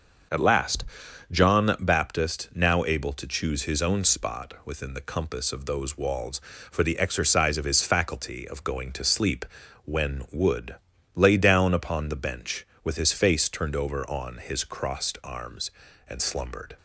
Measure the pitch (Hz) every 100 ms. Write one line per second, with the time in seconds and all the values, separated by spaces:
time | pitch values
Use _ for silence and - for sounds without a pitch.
0 | _ _ _ 80 90 110 - - - -
1 | - - - 90 92 104 107 - 90 82
2 | 73 - 80 - - 85 87 87 73 78
3 | 71 69 64 - 80 73 - 76 85 101
4 | 92 - 57 58 - - - 69 65 67
5 | - 87 78 64 - 67 69 71 67 69
6 | 69 65 58 67 - - - - 85 -
7 | 92 - 78 90 78 76 71 71 - 90
8 | 80 65 - 62 - 64 - 65 65 65
9 | 64 - 104 65 - - - - - 78
10 | 73 67 - 76 92 62 62 - _ _
11 | _ 87 98 101 98 92 92 87 - 80
12 | 76 73 67 62 - - - _ 78 76
13 | - - 101 78 - - 78 71 71 69
14 | 65 71 62 60 - 69 - - 67 67
15 | - - 67 60 60 52 - - - -
16 | - 62 - 69 62 - - -